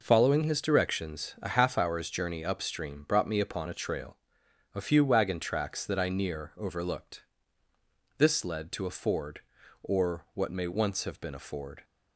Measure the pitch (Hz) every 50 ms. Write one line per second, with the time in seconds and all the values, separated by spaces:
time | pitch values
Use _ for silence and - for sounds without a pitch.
0 | - - 120 110 120 135 143 151 160 156 156 - - - 151 127 90 - - -
1 | 82 78 76 76 - - - - - 104 - 123 123 127 - - 90 85 85 82
2 | 82 - - - 92 87 85 82 80 90 98 - - - - - 80 71 71 73
3 | 73 - 104 104 - - 107 104 101 - - 87 80 78 90 - - - 82 69
4 | 62 - - _ _ _ _ _ _ _ _ _ _ _ _ 101 - - 151 147
5 | 143 135 127 113 107 95 90 82 - - - 78 73 73 - - - - 98 95
6 | 92 92 92 95 98 92 80 78 78 76 _ - 101 95 82 87 85 90 82 -
7 | _ _ - - _ _ _ _ _ _ _ _ _ _ _ _ _ _ _ _
8 | _ _ _ _ 139 156 156 - - 90 82 78 80 85 - - 95 90 - -
9 | - 113 95 82 73 76 78 - _ _ _ _ - - - _ - - 98 95
10 | 90 90 85 85 - _ _ 95 95 - 92 92 90 87 90 104 110 101 92 -
11 | - 101 78 _ - 78 69 69 - - - 71 69 69 71 - _ _ _ _
12 | _ _ _